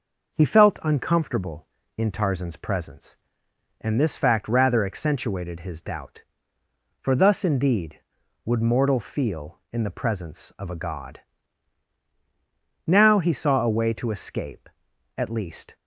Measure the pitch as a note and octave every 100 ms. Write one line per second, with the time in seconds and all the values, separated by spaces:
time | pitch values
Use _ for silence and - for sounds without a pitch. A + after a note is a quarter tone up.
0 | _ _ _ - D3+ A3 G#3 - D#3 D3
1 | - E3+ - A2 F2+ D2+ _ _ _ -
2 | A2 - G2+ F2+ F2 - - F#2+ D#2+ C#2+
3 | - - _ _ _ _ _ _ A2+ A2
4 | D#3 - C3 A2 - B2 C3 A#2 G2 -
5 | D3+ C#3+ A#2 F#2+ F2 E2+ F2+ D#2+ - D#2+
6 | C2+ - _ _ _ _ _ _ _ _
7 | - C3 F#3+ G3+ F3 C#3 C#3 A2 D#2+ -
8 | _ _ _ _ - A#2 A2+ B2 C#3 C3
9 | - - B2 E2 D#2 - _ A#2 G#2 -
10 | A#2+ G2 E2+ D#2 - - F2+ F2 E2+ D2+
11 | C2+ D2 _ _ _ _ _ _ _ _
12 | _ _ _ _ _ _ _ _ - F#3+
13 | G#3+ G#3+ E3 D3+ D3+ C3+ A#2 A2 A2+ A2+
14 | A#2+ G2+ - - D2 A#1 - _ _ _
15 | _ - A2+ A2+ F2+ - - -